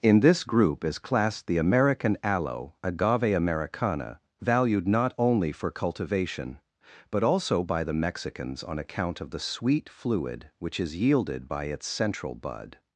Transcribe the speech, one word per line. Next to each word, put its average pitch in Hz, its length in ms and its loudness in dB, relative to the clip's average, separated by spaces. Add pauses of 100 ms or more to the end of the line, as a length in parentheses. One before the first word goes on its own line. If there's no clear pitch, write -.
In 107 180 8
this 165 220 6
group 95 400 2
is 80 140 -2
classed 107 480 -2
the 85 140 2
American 123 640 2
Aloe 73 500 -4 (120)
(Agave 107 500 2
americana) 80 840 -2 (180)
valued 113 480 2
not 117 320 2
only 117 320 2
for 87 220 -6
cultivation, 85 840 -4 (520)
but 104 100 0
also 117 440 2
by 85 180 -2
the 78 100 -2
Mexicans 78 720 -4
on 78 160 -6
account 87 400 -6
of 71 120 -10
the 78 100 -8
sweet - 480 -4
fluid 67 680 -6
which 82 200 -6
is 80 160 -4
yielded 87 540 0
by 73 180 -6
its 73 220 -8
central 98 480 -4
bud. 60 420 -12 (180)